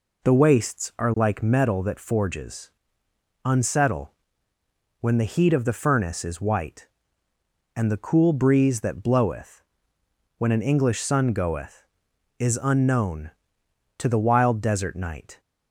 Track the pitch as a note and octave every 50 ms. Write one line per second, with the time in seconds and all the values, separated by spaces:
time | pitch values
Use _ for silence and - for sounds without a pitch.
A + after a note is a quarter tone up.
0 | _ _ _ _ _ B2+ C3 B2+ D3 D#3 C#3+ A#2 - - - - - - _ -
1 | A#2 A#2 A2+ A2 A2+ G#2+ G2+ - A2 A2 B2 C3+ C#3 A#2+ G2 F#2+ F#2 G2+ F2+ -
2 | - - A#2+ G#2+ G2+ F#2 D#2 D#2 B1+ A#1 - - - _ _ _ _ _ _ _
3 | _ _ _ _ _ _ _ _ _ C3 C3 B2+ A#2 - - D3+ C#3+ C3 F#2+ D2
4 | C#2 - _ _ _ _ _ _ _ _ _ _ _ _ _ _ _ _ _ _
5 | - A#2 A#2+ A#2 A2+ G#2 - E3+ F3 F3 D#3+ C#3 A2+ A#2+ A2 - - D3 C#3 A#2+
6 | G2 E2+ E2+ - - E2+ E2+ - G2 G#2 G#2+ F#2+ D#2+ D2 _ - - _ _ _
7 | _ _ _ _ _ _ _ _ _ _ _ _ _ _ _ A#2 A2+ A2 G#2+ G2+
8 | - - - E3 E3 E3+ D#3 B2+ B2+ C3+ C#3 C3+ C3+ C3+ B2+ A2+ - G2+ C#2+ F2
9 | - A#2+ B2+ B2+ A#2 F2+ C2+ A#1 - - - _ _ _ _ _ _ _ _ _
10 | _ _ _ _ _ _ _ _ A#2 A2+ A2+ A2 G2 C3+ D3 D3 C3+ B2 G#2+ -
11 | - - C#3+ C3+ C3+ B2+ G#2+ G2 F2+ E2+ D#2+ C#2+ C2+ - - - _ _ _ _
12 | _ _ _ _ _ _ _ _ B2 B2 A2 - - C#3 C3+ C3+ C3 C3 C3 B2
13 | G#2+ F#2 D#2+ D#2 D2+ D#2+ _ _ _ _ _ _ _ _ _ _ _ _ _ -
14 | - B2+ A#2 A2 G#2+ A#2 A#2+ B2 B2 B2 A#2 G#2+ G#2 A2+ G#2+ F#2+ F#2+ E2+ - F2+
15 | F2+ E2+ D#2 B1 _ - - _ _ _ _ _ _ _